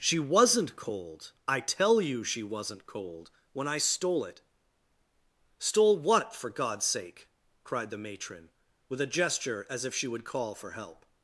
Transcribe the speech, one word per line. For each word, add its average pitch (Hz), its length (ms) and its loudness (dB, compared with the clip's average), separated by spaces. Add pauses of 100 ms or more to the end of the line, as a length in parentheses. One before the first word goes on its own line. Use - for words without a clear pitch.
She 165 140 2
wasn't 185 580 6
cold, 87 560 -8 (160)
I 135 120 2
tell 220 420 4
you 131 220 -2
she - 180 -4
wasn't 104 460 -6
cold, 85 420 -10 (240)
when 135 140 -4
I 147 100 -2
stole 170 480 0
it!" 87 160 -14 (1160)
"Stole 214 400 6
what, 175 340 2
for - 160 -8
God's 110 380 -2
sake?" - 420 -6 (340)
cried 113 280 -4
the 104 100 -8
matron, 98 480 -12 (400)
with 131 100 -6
a 139 60 2
gesture 135 640 -2
as 123 160 -6
if 131 100 -6
she - 140 -4
would 113 160 -6
call 117 300 -6
for 98 160 -12
help. 95 340 -14 (200)